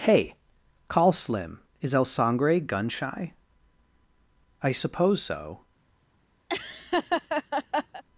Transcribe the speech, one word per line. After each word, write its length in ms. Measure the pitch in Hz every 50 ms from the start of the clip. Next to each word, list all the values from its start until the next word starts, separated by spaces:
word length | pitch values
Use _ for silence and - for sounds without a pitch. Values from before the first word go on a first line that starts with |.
| -
"Hey," 280 | 226 214 143 82 - - _ _ _ _ _ _ _ _ _ _
call 240 | _ - 175 165 185
Slim, 480 | 165 - - - 117 101 87 82 82 - _ _ _ _
"is 140 | - 131 135
El 120 | 131 127
Sangre 540 | - - - 120 117 120 123 139 151 165 180
gun 300 | 147 127 - 98 104 117
shy?" 440 | - - 143 131 - - 185 160 - _ _ _ _ _ _ _ _ _ _ _ _ _ _ _ _ _ _ _ _ _ _ _ _ _ -
"I 80 | 135
suppose 500 | 127 - - - - - 175 190 202 160
so." 460 | - - 80 73 76 76 82 - _ _ _ _ _ _ _ _ _ _ _ _ _ _ _ _ _ _ 339 - - - - - - - - 330 - - 349 320 - _ 311 294 - _ 294 294 - _ - 302 - _ - - _ _ _